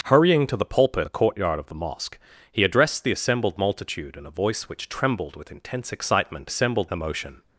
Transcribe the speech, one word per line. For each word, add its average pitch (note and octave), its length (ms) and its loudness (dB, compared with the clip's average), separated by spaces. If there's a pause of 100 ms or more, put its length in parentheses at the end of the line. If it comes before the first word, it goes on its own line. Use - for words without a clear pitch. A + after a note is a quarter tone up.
Hurrying D#3 420 6
to - 100 -2
the G2 80 2
pulpit F#2+ 420 2
the - 60 -8
courtyard F2+ 500 0
of D2 80 -14
the E2 60 -14
mosque, - 440 -8 (340)
he G2+ 120 4
addressed A#2+ 400 2
the A#2+ 80 0
assembled A2+ 460 0
multitude F#2+ 580 -4
in C#2+ 100 -14
a - 60 -14
voice G2+ 360 -2
which - 200 -12
trembled A2+ 480 -2
with - 160 -14
intense - 400 -10
excitement - 580 -2
assembled A#2 460 0
emotion. D#2+ 500 -6 (180)